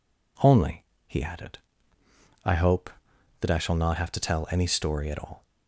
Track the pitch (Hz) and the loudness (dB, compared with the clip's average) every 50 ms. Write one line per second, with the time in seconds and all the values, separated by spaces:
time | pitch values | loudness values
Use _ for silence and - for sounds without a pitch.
0 | _ _ _ _ _ _ _ - - 139 139 110 73 - - - _ _ _ _ | _ _ _ _ _ _ _ 4 6 8 8 8 4 2 -4 -10 _ _ _ _
1 | _ _ - - 73 - 85 - - - - - _ _ _ _ _ _ _ _ | _ _ -6 -6 -6 -6 -10 -12 -14 -16 -18 -20 _ _ _ _ _ _ _ _
2 | _ _ _ _ _ _ _ _ _ 98 87 80 87 90 90 92 _ - - - | _ _ _ _ _ _ _ _ _ -2 0 2 2 2 2 0 _ -12 -20 -20
3 | _ _ _ _ _ _ _ _ - 87 85 80 - - 87 82 82 82 82 82 | _ _ _ _ _ _ _ _ -2 -2 -2 -2 0 -2 0 0 0 0 -2 -2
4 | 87 80 - - - - 85 80 78 - 90 90 90 87 - - - 78 78 73 | -4 -8 -6 -8 -4 -4 -4 -4 -2 -2 -2 -2 0 0 -2 -2 -2 -2 -4 -4
5 | 73 76 73 - - - - - _ _ _ _ _ | -4 -6 -8 -8 -10 -14 -16 -20 _ _ _ _ _